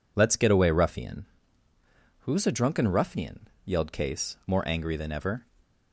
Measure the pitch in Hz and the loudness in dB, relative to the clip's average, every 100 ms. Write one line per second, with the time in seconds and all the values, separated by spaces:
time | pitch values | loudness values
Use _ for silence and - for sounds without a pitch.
0 | _ - 110 - 113 98 90 80 82 - | _ 2 2 4 4 6 6 4 2 0
1 | 52 - - _ _ _ _ _ _ _ | -12 -12 -16 _ _ _ _ _ _ _
2 | _ _ - 170 202 120 123 - 110 92 | _ _ -4 -2 -2 0 -2 2 2 2
3 | 165 - - - - _ - 87 78 - | -2 -6 -8 -12 -20 _ -4 -2 -2 -4
4 | 71 73 - - - 92 - 82 80 76 | -4 -4 -8 -10 -2 -2 0 -4 -4 -6
5 | 78 76 95 120 _ _ _ _ _ | -6 -4 -4 -6 _ _ _ _ _